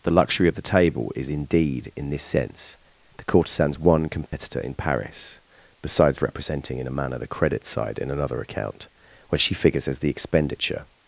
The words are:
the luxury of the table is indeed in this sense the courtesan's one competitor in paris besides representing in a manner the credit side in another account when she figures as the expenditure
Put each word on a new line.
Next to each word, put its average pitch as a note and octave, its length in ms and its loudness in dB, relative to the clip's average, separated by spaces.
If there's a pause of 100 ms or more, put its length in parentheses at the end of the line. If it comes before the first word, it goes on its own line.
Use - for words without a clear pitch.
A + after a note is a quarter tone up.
the E2+ 80 2
luxury F2 360 4
of E2 100 4
the - 60 -8
table D#2 540 2
is C2 140 -4
indeed D2 680 0
in C#2+ 140 -8
this C#2+ 140 -4
sense - 540 -4 (400)
the - 80 -20
courtesan's D#2 520 2
one D#2+ 300 4
competitor - 520 -6
in C2+ 140 -6
paris - 680 -4 (400)
besides D2 400 4
representing - 560 -4
in B1+ 100 -6
a B1+ 40 -6
manner C2 280 -4
the A#1 80 -8
credit - 380 -2
side G#1+ 340 -2
in C2 100 -4
another C#2 300 -4
account - 480 -8 (400)
when - 120 0
she - 140 4
figures - 340 4
as C#2 120 -4
the D2+ 100 0
expenditure - 760 -2 (240)